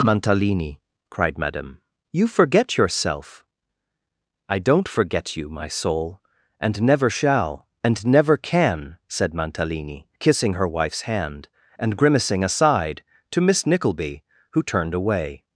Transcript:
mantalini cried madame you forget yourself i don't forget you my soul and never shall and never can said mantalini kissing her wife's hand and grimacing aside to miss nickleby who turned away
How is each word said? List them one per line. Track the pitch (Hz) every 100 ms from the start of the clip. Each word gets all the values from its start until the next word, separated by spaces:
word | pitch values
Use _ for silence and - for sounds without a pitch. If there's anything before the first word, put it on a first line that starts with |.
mantalini | 113 104 107 101 101 95 78 73 _ _ _
cried | - 85 73
madame | 73 71 69 67 _ _ _
you | 160 226
forget | - 151 175 254 -
yourself | 98 - 90 73 - - _ _ _ _ _ _ _ _ _ _ -
i | 98
don't | 95 160 196
forget | - 92 87 -
you | 82 76
my | 76 78
soul | - 92 80 82 85 _ _ _ _
and | 110 98
never | 120 143 127
shall | - 143 135 82 71 _ _
and | 120 107
never | 110 139 151 147
can | - 175 147 80 73 82 _
said | - 90
mantalini | 85 80 - 80 80 73 71 _ _
kissing | 156 143 117
her | 92 92
wife's | 80 78 -
hand | - 107 76 73 - _ _ -
and | 117 101
grimacing | 147 147 - 95
aside | 95 - 156 120 78 - _ _ _
to | -
miss | 180 190
nickleby | - 180 117 90 76 71 _ _ _
who | 160
turned | - 98 82
away | 90 101 98 73 71 _